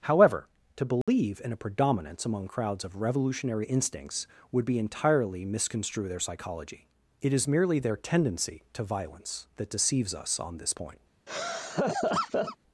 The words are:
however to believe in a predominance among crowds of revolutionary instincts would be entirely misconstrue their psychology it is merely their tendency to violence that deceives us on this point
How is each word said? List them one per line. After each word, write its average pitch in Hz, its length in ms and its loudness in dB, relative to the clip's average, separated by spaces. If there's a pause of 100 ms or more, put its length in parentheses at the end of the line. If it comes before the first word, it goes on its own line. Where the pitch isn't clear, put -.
however 156 460 6 (300)
to 139 80 0
believe 127 580 2
in 120 80 -4
a 113 60 -4
predominance 101 680 0
among 104 220 -2
crowds 101 360 -4
of 90 120 -10
revolutionary 123 720 0
instincts 117 580 -2 (260)
would 123 140 2
be 120 140 2
entirely 107 680 2
misconstrue 104 640 -2
their 90 120 -4
psychology 85 680 -8 (340)
it 139 120 2
is 131 140 4
merely 160 320 4
their 113 180 0
tendency - 680 0 (100)
to 117 100 -4
violence 95 640 -6 (100)
that 104 120 -6
deceives 107 460 0
us - 240 -4
on 85 180 -8
this - 160 -4
point - 300 -8 (1700)